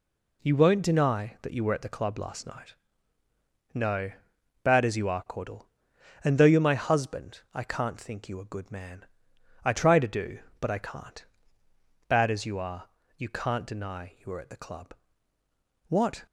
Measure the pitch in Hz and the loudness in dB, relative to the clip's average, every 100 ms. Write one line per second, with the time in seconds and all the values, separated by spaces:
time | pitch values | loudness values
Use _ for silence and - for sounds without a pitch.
0 | _ _ _ _ 143 143 160 202 175 160 | _ _ _ _ 0 6 6 6 2 4
1 | 139 107 104 - - 123 107 107 - - | 4 0 -6 -10 -8 -2 0 -2 -4 -6
2 | 107 104 98 - - - - _ _ _ | -6 -4 -10 -12 -14 -16 -20 _ _ _
3 | _ _ _ _ _ _ _ 123 110 98 | _ _ _ _ _ _ _ -4 -2 -2
4 | 98 - _ _ _ _ 135 127 120 110 | -6 -10 _ _ _ _ 4 4 4 0
5 | 101 90 - - 90 101 - _ _ _ | -2 -4 -6 -10 -10 -14 -20 _ _ _
6 | - - 147 135 151 160 151 135 - 156 | -20 -4 0 8 8 8 4 0 0 0
7 | 131 - - - _ - 123 - 120 - | 0 -10 -14 -20 _ -12 -8 -4 -4 -6
8 | - 104 - 92 101 98 92 101 92 92 | -12 -12 -10 -12 -10 -12 -10 -14 -12 -16
9 | - _ _ _ _ - 131 117 160 165 | -20 _ _ _ _ -4 -2 2 6 6
10 | 120 107 87 101 - _ 110 101 - - | 4 -4 -6 -10 -18 _ -4 -4 -8 -14
11 | - - - _ _ _ _ _ _ _ | -16 -20 -20 _ _ _ _ _ _ _
12 | _ 120 113 107 110 95 92 90 - _ | _ 4 4 0 -4 -6 -6 -10 -14 _
13 | _ _ 117 - 131 120 117 107 98 92 | _ _ -10 -6 -2 -4 -4 -8 -8 -10
14 | 90 _ 98 90 - - - 82 - - | -12 _ -12 -10 -12 -16 -14 -14 -16 -20
15 | _ _ _ _ _ _ _ _ _ 175 | _ _ _ _ _ _ _ _ _ 0
16 | 226 - - | 0 -4 -18